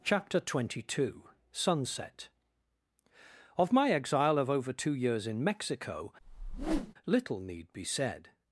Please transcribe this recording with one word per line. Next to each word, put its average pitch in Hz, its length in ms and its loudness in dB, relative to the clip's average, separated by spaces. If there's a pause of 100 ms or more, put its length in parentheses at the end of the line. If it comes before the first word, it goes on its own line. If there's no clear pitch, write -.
CHAPTER 196 360 2
twenty - 600 -4
two - 300 -2 (220)
SUNSET - 760 -4 (1300)
Of 175 160 4
my 262 200 6
exile 147 480 4
of 131 100 2
over 131 240 0
two 147 220 0
years 120 320 0
in 113 160 -2
Mexico, 139 680 -4 (920)
little 196 360 0
need 87 340 -10
be 95 100 -8
said. 87 460 -4 (220)